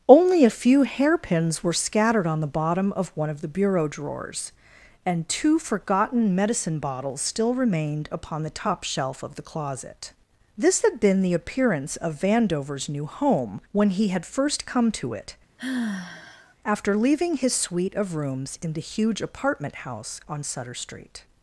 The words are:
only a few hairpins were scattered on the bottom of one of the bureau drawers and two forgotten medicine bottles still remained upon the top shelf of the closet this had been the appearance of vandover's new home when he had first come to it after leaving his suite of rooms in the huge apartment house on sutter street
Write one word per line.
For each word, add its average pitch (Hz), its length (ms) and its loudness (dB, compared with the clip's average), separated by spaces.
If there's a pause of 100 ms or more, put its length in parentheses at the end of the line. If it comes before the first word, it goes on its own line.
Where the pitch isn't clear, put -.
only 349 360 10
a 226 60 8
few 269 340 4
hairpins 214 800 0
were 170 100 2
scattered 214 540 2
on 156 140 0
the 160 60 -2
bottom 170 460 0
of 185 220 -4
one 151 140 -2
of 147 120 -8
the 175 60 -8
bureau 180 400 0
drawers 143 640 -8 (540)
and 170 240 -2
two 311 300 2
forgotten 208 760 0
medicine 190 440 -2
bottles 135 420 -6
still 226 320 -2
remained 156 580 -2
upon 160 320 -8
the 156 60 -6
top - 340 -4
shelf 135 400 -6
of 127 120 -12
the 151 60 -10
closet - 680 -10 (460)
this 311 240 2
had 392 180 2
been 190 220 4
the 180 120 2
appearance 175 640 0
of 156 220 -6
vandover's 165 720 0
new 147 160 -6
home 143 560 0 (100)
when 208 200 4
he 196 180 0
had 180 160 -2
first - 400 -2
come 233 280 2
to 120 200 -6
it - 240 -14 (1300)
after 208 320 0
leaving 294 380 2
his 247 180 0
suite 180 420 -2
of 190 180 -4
rooms 135 480 -6
in 160 120 -6
the 156 80 -6
huge 220 400 -2
apartment 254 540 -4
house 120 520 -12
on 147 160 -8
sutter 123 320 -8
street - 480 -14 (180)